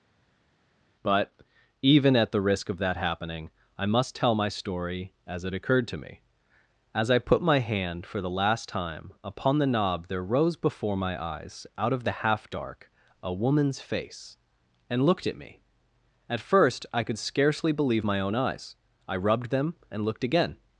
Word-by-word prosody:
But, - - +2 0.5
even 135 -1 +8
at 110 -2 +4
the 105 - +2
risk 100 0 +1
of 105 -5 -4
that 95 -2 0
happening, 85 -2 -4 0.3
I 100 - -2
must 125 +4 +1
tell 120 -2 +3
my 105 -1 +1
story 90 -1 -6
as 90 0 -8
it 95 0 -5
occurred 125 +5 +1
to - - -6
me. - - -15 0.7
As 110 +3 0
I 125 - +7
put 120 - +3
my 155 -5 +5
hand 95 -7 -3
for 105 - -5
the 90 -1 -4
last 105 +5 +1
time 85 -6 -7
upon 135 +2 0
the 145 - +3
knob 95 -9 0
there 90 -1 -4
rose 150 - +2
before 110 -11 -2
my 95 -3 -3
eyes, 85 -1 -9
out 110 +5 0
of 130 -2 -1
the - - -1
half 110 -1 -1
dark, - - -10 0.3
a 90 - -5
woman's 135 +7 +1
face, - - -8 0.5
and 125 +3 +2
looked 185 +2 +3
at - - -3
me. - - -18 0.7
At 120 -1 -3
first 135 - +4
I 120 -1 0
could 115 -1 -5
scarcely 150 +7 +2
believe 130 -8 +1
my 100 -2 0
own 100 +3 -1
eyes. 130 0 -3 0.3
I 95 - -3
rubbed 110 +5 +1
them 145 +5 0 0.2
and 105 +1 -4
looked 110 -1 -3
again. - - +2
110 Hz, 180 wpm, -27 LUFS, 95-130 Hz, 0.7 s, even